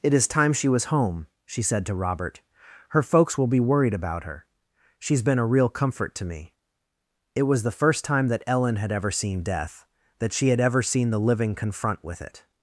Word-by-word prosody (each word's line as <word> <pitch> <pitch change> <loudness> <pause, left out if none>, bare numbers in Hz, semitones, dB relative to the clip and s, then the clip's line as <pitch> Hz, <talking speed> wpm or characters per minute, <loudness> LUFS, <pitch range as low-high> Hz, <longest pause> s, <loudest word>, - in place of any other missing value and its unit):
"It 145 - +3
is 130 -6 +6
time 150 -1 +3
she 140 0 0
was 125 -3 +2
home," 100 - -1 0.2
she - - -6
said 105 -3 0
to 105 - -3
Robert. 90 -2 -5 0.5
"Her 155 -1 +3
folks 165 0 +4
will 135 -2 +2
be 130 +1 +3
worried 130 -1 +3
about 85 -3 -5
her. - - -13 0.5
She's 140 -6 0
been 135 +1 +2
a 115 - +1
real 125 +1 +4
comfort 135 0 -3
to 100 - -7
me." 85 -2 -12 0.8
It 140 - +1
was 135 -4 +2
the 120 - -1
first 150 +7 +2
time 135 -3 +1
that 115 -1 -2
Ellen 125 -2 +1
had 105 +1 -4
ever 105 0 -2
seen 95 -2 -3
death, - - -6 0.3
that 115 -4 -3
she 135 +5 +2
had 125 -1 +3
ever 125 +1 +3
seen 120 +2 +1
the 110 - 0
living 110 -1 +1
confront 105 -1 -4
with - - -11
it. - - -15
120 Hz, 215 wpm, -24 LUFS, 105-135 Hz, 0.8 s, is